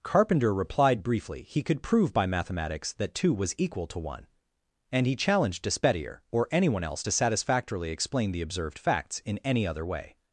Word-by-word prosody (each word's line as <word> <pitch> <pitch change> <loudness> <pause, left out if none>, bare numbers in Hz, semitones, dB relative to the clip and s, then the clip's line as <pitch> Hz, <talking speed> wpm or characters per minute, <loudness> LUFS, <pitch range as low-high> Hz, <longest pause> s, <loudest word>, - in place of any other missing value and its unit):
Carpenter 175 - +4
replied 120 +4 +3
briefly 115 -3 -3
he 150 - -3
could 160 -5 -1
prove 225 -7 +3
by 100 - +3
mathematics 85 -4 -3
that - - -5
two - - +3
was 100 -3 -2
equal 155 - -3
to 90 +1 -8
one 80 -3 -10 0.6
and 130 -1 +2
he 135 - +2
challenged 180 - +2
Despetier - - 0
or 115 +1 +1
anyone 155 - +3
else 80 - -5
to - - -3
satisfactorily 110 -6 +1
explain 105 - -1
the 85 -1 -4
observed 80 -2 -5
facts - - -1
in 105 -1 -4
any 120 -6 +2
other 80 -1 -5
way. 90 +1 -7
105 Hz, 180 wpm, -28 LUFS, 85-135 Hz, 0.6 s, Carpenter